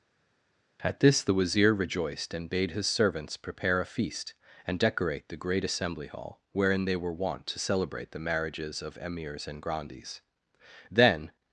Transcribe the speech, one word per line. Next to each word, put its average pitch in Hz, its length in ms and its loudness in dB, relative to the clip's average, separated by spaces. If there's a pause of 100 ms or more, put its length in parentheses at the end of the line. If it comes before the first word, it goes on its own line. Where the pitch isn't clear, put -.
(840)
At - 160 -2
this 139 240 8
the 98 120 2
Wazir 98 380 6
rejoiced 87 600 -2
and 85 160 -6
bade 92 220 0
his 98 160 -4
servants 80 500 0
prepare 92 440 -2
a 85 40 -4
feast - 480 -6 (340)
and 87 120 -2
decorate 80 500 0
the 82 80 -10
great 90 280 -2
assembly 82 420 -4
hall, - 340 -14 (120)
wherein 95 320 2
they 92 120 0
were 87 160 -2
wont 82 340 -4
to - 120 -8
celebrate 82 520 -2
the 80 80 -10
marriages 80 600 -4
of 78 160 -10
Emirs 80 500 -8
and 73 140 -10
Grandees. 76 600 -8 (680)
Then 92 420 6 (220)